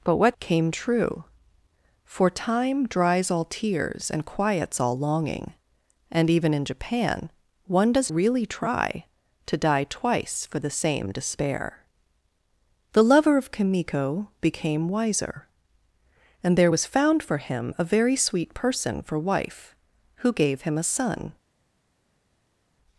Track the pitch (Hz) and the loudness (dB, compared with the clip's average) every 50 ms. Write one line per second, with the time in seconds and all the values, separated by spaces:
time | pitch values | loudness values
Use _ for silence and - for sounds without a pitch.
0 | _ 180 165 156 185 - - _ - - 175 165 165 165 160 - - - 240 233 | _ 2 2 4 4 2 2 _ -2 0 2 2 2 0 -2 -4 -4 -2 0 0
1 | 185 - - - - _ _ _ _ _ _ _ _ _ _ _ _ _ _ _ | 0 0 -2 -8 -12 _ _ _ _ _ _ _ _ _ _ _ _ _ _ _
2 | _ _ - - 190 180 180 - - 240 226 240 247 262 269 285 269 226 - 180 | _ _ 0 2 2 2 2 -2 -4 -2 0 0 0 0 0 0 -2 0 0 2
3 | 175 175 175 185 190 - 185 170 165 - - - - 214 190 147 - - - - | 2 4 2 2 0 0 0 -2 -2 -4 -6 -4 -2 -2 0 0 -2 -4 -4 -8
4 | - - - 156 151 - - - 202 214 208 165 139 - - - 127 123 123 131 | -8 -6 -4 -4 -6 -6 -4 -2 0 0 0 0 -2 -4 -2 -2 0 0 0 -2
5 | 143 147 151 160 160 139 - - - - - _ _ _ _ _ _ _ _ _ | 0 0 0 0 0 -2 -4 -6 -8 -12 -14 _ _ _ _ _ _ _ _ _
6 | _ _ - 165 165 165 170 170 175 156 151 147 143 - - _ - - 240 240 | _ _ 0 2 4 4 4 4 4 2 2 2 0 -4 -6 _ -6 -4 -2 0
7 | 220 156 - - - 165 _ _ _ _ _ _ _ - 185 180 208 233 240 269 | 0 0 -2 -4 -6 -14 _ _ _ _ _ _ _ 0 2 4 4 4 4 2
8 | 262 - 156 165 185 226 254 254 220 - - - 233 226 247 - 53 52 - - | 0 2 0 2 2 2 2 0 -2 -4 -6 -6 -4 -2 0 0 -2 -2 -4 -10
9 | - _ _ _ _ _ _ _ _ - - 151 165 156 147 139 139 - - - | -14 _ _ _ _ _ _ _ _ -6 -4 0 2 2 2 2 0 -4 -6 -4
10 | - 247 226 - - - - - - - - 151 151 147 - - - 160 143 117 | -2 0 0 0 -2 -6 -8 -10 -10 -6 -6 -6 -4 -4 -4 -2 -2 0 0 -2
11 | - 95 98 - - - - - 143 143 131 - - - - _ _ _ _ _ | -4 -6 -6 -6 -8 -8 -6 -4 -4 -4 -2 -4 -6 -10 -12 _ _ _ _ _
12 | _ _ _ _ _ _ _ _ _ _ _ _ _ _ _ _ _ _ - 214 | _ _ _ _ _ _ _ _ _ _ _ _ _ _ _ _ _ _ 4 4
13 | 226 226 269 302 302 311 294 277 247 - - - 202 190 190 180 156 - - 143 | 6 8 8 8 8 6 4 4 2 -2 -4 -2 0 2 2 0 -2 -2 -2 -2
14 | 139 135 147 190 208 - _ _ - 165 - - - 160 151 156 165 170 190 220 | 0 0 -2 -4 -6 -8 _ _ -2 -2 0 0 -4 -2 0 0 -2 -2 -2 -2
15 | 226 220 196 - - - - - - _ _ _ _ _ _ _ _ _ _ _ | -2 -2 -2 -2 -4 -6 -10 -12 -18 _ _ _ _ _ _ _ _ _ _ _
16 | _ _ _ _ _ _ _ _ - 180 180 170 175 170 165 160 - - - 269 | _ _ _ _ _ _ _ _ 0 2 4 6 6 4 4 0 -2 -2 0 2
17 | 285 311 320 311 - - 160 139 - - 127 117 120 120 - - 175 170 214 214 | 4 4 2 2 0 -2 -6 -6 -4 -6 -6 -4 -4 -6 -4 -4 -2 0 2 2
18 | 226 247 269 - - - - 175 - - - - - 247 254 - - 131 107 71 | 2 2 0 0 -2 -2 -2 -2 -4 -4 -8 -4 -2 -2 -2 -2 -4 -4 -6 -6
19 | - - 156 151 156 190 196 156 - - - - - - _ _ _ _ _ _ | -6 -4 -6 -4 -2 -2 -2 -2 -4 -6 -12 -20 -20 -20 _ _ _ _ _ _
20 | _ _ _ _ - 247 233 - 156 139 135 135 - 170 151 156 165 - - - | _ _ _ _ -2 -2 2 2 0 0 0 -2 -4 -2 -2 -2 -2 -2 -2 -2
21 | 262 233 - - - - - _ _ _ _ _ _ _ _ _ _ _ _ _ | -2 -2 -4 -4 -8 -12 -14 _ _ _ _ _ _ _ _ _ _ _ _ _
22 | _ _ _ _ _ _ _ _ _ _ _ _ _ _ _ _ _ _ _ | _ _ _ _ _ _ _ _ _ _ _ _ _ _ _ _ _ _ _